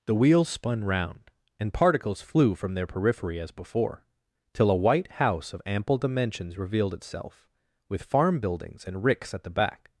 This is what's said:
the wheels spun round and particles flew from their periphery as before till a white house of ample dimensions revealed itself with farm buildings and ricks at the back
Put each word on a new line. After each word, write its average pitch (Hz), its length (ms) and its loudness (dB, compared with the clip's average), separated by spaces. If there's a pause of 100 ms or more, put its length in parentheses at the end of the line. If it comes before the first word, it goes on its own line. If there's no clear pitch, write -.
the 110 80 0
wheels 156 340 6
spun 117 340 -4
round 92 460 -2 (300)
and 107 140 -4
particles 147 500 2
flew 127 320 4
from 95 180 -6
their 92 140 -4
periphery 92 520 -2
as 82 120 -8
before - 560 -6 (440)
till 107 200 4
a 92 120 2
white 139 280 2 (120)
house 92 300 -2
of 92 100 -12
ample 104 360 -2
dimensions 120 580 -4
revealed 98 380 -2
itself - 520 -14 (400)
with 98 140 -4
farm 160 380 2
buildings 90 460 -6
and 95 180 -8
ricks 123 320 0
at 95 80 -10
the 92 80 -10
back - 380 -2 (100)